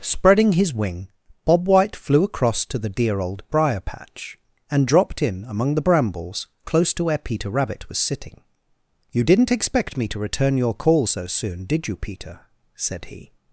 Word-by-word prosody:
Spreading 200 +2 +5
his 180 -2 +2
wing 95 -4 -5 0.4
Bob 175 +3 +4
White 190 +1 +5
flew 145 +2 +2
across 125 - 0
to 130 - -5
the 110 0 -5
dear 105 0 -1
Old 95 +2 -6
Briar 155 -8 +2
patch - - -13 0.3
and 140 -2 +2
dropped 170 +6 +3
in 105 -9 -2
among 125 +6 -2
the 155 - +1
brambles 105 - 0 0.2
close 165 +1 +2
to 170 - -2
where 160 -2 0
Peter 110 -7 -7
Rabbit 135 +4 -3
was - - -4
sitting. - - -3 0.7
"You 120 - +1
didn't 240 - +5
expect 245 - 0
me 120 -4 -1
to 105 - -8
return 135 +6 0
your 120 -3 0
call 160 +2 +3
so 95 -5 -2
soon, 90 +1 -4
did 155 +4 -2
you, 100 - -5
Peter?" 100 0 -12 0.3
said - - -5
he. - - -18
135 Hz, 180 wpm, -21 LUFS, 105-165 Hz, 0.7 s, Spreading